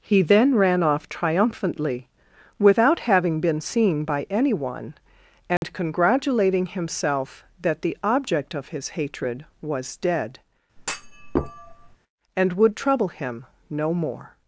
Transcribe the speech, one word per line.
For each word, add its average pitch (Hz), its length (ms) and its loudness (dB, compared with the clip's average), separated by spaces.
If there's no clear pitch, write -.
He 196 220 2
then 214 320 4
ran 185 280 2
off 151 240 0
triumphantly, 160 1000 -2
without 226 440 4
having 170 380 2
been 156 220 0
seen 175 420 0
by 147 260 -4
anyone, 151 680 -2
and 175 260 -2
congratulating 190 920 2
himself 160 800 -4
that 156 200 -2
the 170 220 -4
object 208 520 -2
of 143 140 -8
his 143 200 -8
hatred 139 560 -6
was 143 360 -6
dead, 139 420 -2
and 185 180 2
would 214 220 4
trouble 262 320 0
him 123 380 -8
no 151 260 -2
more. 135 420 -6